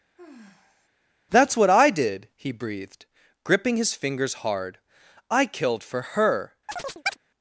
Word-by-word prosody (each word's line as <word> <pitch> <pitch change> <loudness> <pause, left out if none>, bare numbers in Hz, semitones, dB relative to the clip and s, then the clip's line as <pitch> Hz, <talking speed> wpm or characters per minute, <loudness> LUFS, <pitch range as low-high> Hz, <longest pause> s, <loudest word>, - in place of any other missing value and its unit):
"That's 260 +2 +6
what 205 -4 +5
I 285 +9 +8
did," 100 - -3
he 140 - -9
breathed, 105 -5 -10 0.4
gripping 200 +7 +2
his 230 -2 +1
fingers 135 -2 -4
hard. 95 -3 -5 0.5
"I 260 +5 +4
killed 115 - -3
for 125 - -6
her. 210 +11 -1
140 Hz, 115 wpm, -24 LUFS, -, 0.5 s, I